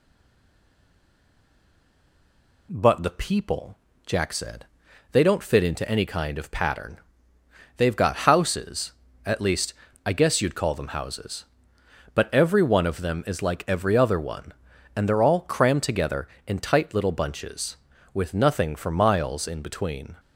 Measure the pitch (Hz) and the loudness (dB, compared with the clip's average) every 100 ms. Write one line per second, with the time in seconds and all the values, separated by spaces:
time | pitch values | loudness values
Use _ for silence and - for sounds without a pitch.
0 | _ _ _ _ _ _ _ _ _ _ | _ _ _ _ _ _ _ _ _ _
1 | _ _ _ _ _ _ _ _ _ _ | _ _ _ _ _ _ _ _ _ _
2 | _ _ _ _ _ _ - 143 117 - | _ _ _ _ _ _ -12 2 4 4
3 | 87 - - 202 - - - 104 _ _ | -2 -4 -2 -2 -2 -6 -6 -20 _ _
4 | - 92 78 - 60 55 - _ _ - | -4 -2 -2 -6 -10 -14 -20 _ _ -20
5 | _ - 170 202 - 110 87 82 - 110 | _ 4 4 2 2 2 2 -2 -2 0
6 | 95 90 76 71 - - 80 67 58 - | 0 -2 -4 -6 -8 -2 -2 -2 -10 -18
7 | _ _ _ _ _ - - - 123 110 | _ _ _ _ _ -20 -20 0 0 4
8 | 87 - - 160 170 - - - - _ | 0 4 4 4 4 -4 -8 -10 -10 _
9 | _ _ - 110 101 87 - - - _ | _ _ -6 -2 0 0 -4 -8 -20 _
10 | 104 98 156 - 92 - 85 73 71 76 | -6 2 2 2 -2 -2 -2 -2 -6 -8
11 | 67 - - - - _ _ _ _ - | -8 -10 -12 -14 -16 _ _ _ _ -20
12 | - - - 123 165 208 151 101 85 82 | -4 -2 2 4 4 4 4 4 2 -2
13 | 85 82 92 92 90 87 - 90 98 113 | -4 -4 -6 -4 -4 -4 -4 -2 2 4
14 | 123 90 71 50 - - - - _ - | 4 0 -4 -10 -14 -20 -20 -20 _ -2
15 | 104 107 120 175 - - 127 143 - 104 | 0 4 4 2 -4 2 2 2 0 -2
16 | 78 69 71 - - 98 - 147 - 104 | -2 -4 -8 -16 -6 -6 2 0 2 -2
17 | 98 82 80 - - - - - _ _ | -2 -2 -4 -6 -14 -10 -10 -12 _ _
18 | _ 95 90 95 143 - 82 76 92 82 | _ -4 -2 2 2 2 -4 -4 -4 2
19 | 110 95 69 73 - 80 76 - 87 69 | 2 2 -2 -6 -8 -8 -10 -6 -6 -6
20 | 71 82 _ | -12 -20 _